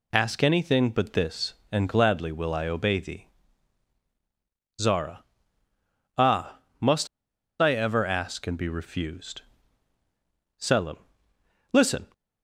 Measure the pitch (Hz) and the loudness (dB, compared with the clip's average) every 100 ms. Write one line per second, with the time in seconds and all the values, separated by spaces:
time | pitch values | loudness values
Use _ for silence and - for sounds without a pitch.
0 | _ 110 113 - 143 170 160 131 123 113 | _ 0 0 2 2 2 2 2 2 0
1 | 95 - 80 - - - _ 107 98 110 | -2 -2 -2 -4 -10 -12 _ -2 2 4
2 | 113 90 82 78 82 80 82 85 104 98 | 4 2 -4 -4 -4 -2 -4 -2 -2 -2
3 | 78 82 _ _ _ _ _ _ _ _ | -4 -14 _ _ _ _ _ _ _ _
4 | _ _ _ _ _ _ _ - 107 92 | _ _ _ _ _ _ _ -4 0 0
5 | 78 87 _ _ _ _ _ _ _ _ | -2 -12 _ _ _ _ _ _ _ _
6 | _ - 131 101 - - _ _ 117 151 | _ 0 2 2 -4 -20 _ _ 0 0
7 | - _ _ _ _ - 156 120 113 113 | -2 _ _ _ _ 0 0 2 0 0
8 | 92 92 87 - - 87 85 82 - 90 | 0 -2 -4 -8 -6 -4 -4 -6 -6 -6
9 | 80 85 - - _ _ _ _ _ _ | -6 -8 -16 -18 _ _ _ _ _ _
10 | _ _ _ _ _ _ - 120 82 - | _ _ _ _ _ _ 0 0 0 -12
11 | _ _ _ _ _ _ _ 269 262 - | _ _ _ _ _ _ _ 4 4 -2
12 | - _ _ _ | -10 _ _ _